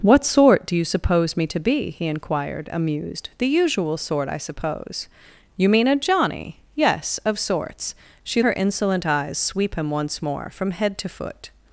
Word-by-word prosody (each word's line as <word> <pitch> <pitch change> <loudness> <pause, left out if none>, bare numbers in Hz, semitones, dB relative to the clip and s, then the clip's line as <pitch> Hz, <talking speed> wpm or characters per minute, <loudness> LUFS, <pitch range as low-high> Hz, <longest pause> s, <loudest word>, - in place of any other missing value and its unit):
"What 270 +7 +7
sort 280 -2 +7
do 175 - -2
you 170 - +2
suppose 170 -1 +1
me 165 - +2
to 165 +2 -4
be?" 245 - 0
he 170 - -5
inquired, 150 0 -4
amused. 160 -2 -4
"The 245 - 0
usual 265 - +2
sort, 150 -3 -3
I - - -5
suppose." - - -6 0.5
"You 190 +1 +3
mean 225 +3 +5
a 275 - +5
Johnny?" 370 +7 0 0.2
"Yes, 300 -1 +1
of 215 -1 0
sorts." - - -3 0.3
She 235 - +1
her 240 0 +4
insolent 195 -2 0
eyes 145 -2 0
sweep 200 0 -1
him 155 -2 -2
once 150 0 -3
more, 145 -3 -5
from 190 0 -4
head 205 +1 -2
to 190 - -5
foot. - - -12
190 Hz, 180 wpm, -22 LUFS, 155-235 Hz, 0.5 s, What